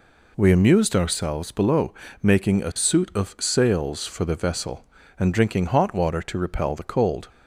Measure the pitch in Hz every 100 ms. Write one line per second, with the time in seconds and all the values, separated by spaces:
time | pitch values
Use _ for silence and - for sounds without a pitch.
0 | _ _ _ - 98 90 104 190 220 98
1 | 85 - 82 76 87 - 101 156 - -
2 | - - 101 98 - 98 85 - - 170
3 | 180 101 95 - - - 123 90 71 73
4 | - - 85 78 87 85 - 64 _ _
5 | - - 92 92 110 98 87 135 196 95
6 | 85 82 - 92 87 - 73 73 - -
7 | 104 64 - _